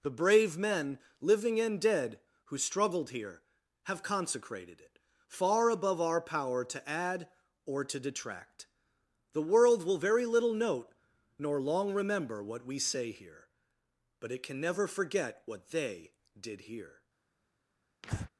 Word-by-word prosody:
The 145 - -3
brave 195 - +6
men, 175 -9 -1 0.2
living 225 +1 +3
and 225 -3 0
dead, 125 - +1 0.2
who 140 - -8
struggled 180 +2 +1
here, 115 -5 -9 0.4
have - - -5
consecrated 90 -2 -4
it, - - -29 0.3
far 215 +5 +3
above 195 -5 0
our 170 0 +2
power 130 -6 -2
to 125 - -8
add 175 +2 -3 0.4
or 140 0 -3
to 140 +1 -5
detract. 135 0 -8 0.7
The 155 +1 -1
world 235 +1 +7
will 190 0 +1
very 220 +6 +3
little 235 0 +3
note 220 - -2 0.4
nor 145 0 -2
long 180 +9 0
remember 195 - -2
what 115 +3 -10
we 135 +2 -7
say 130 -4 0
here; - - -20 0.7
but - - -10
it 125 0 -7
can 135 -2 -8
never 175 +6 0
forget 195 - -3
what - - -13
they - - -5 0.3
did - - -11
here. - - -15
170 Hz, 140 wpm, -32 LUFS, 140-210 Hz, 0.7 s, world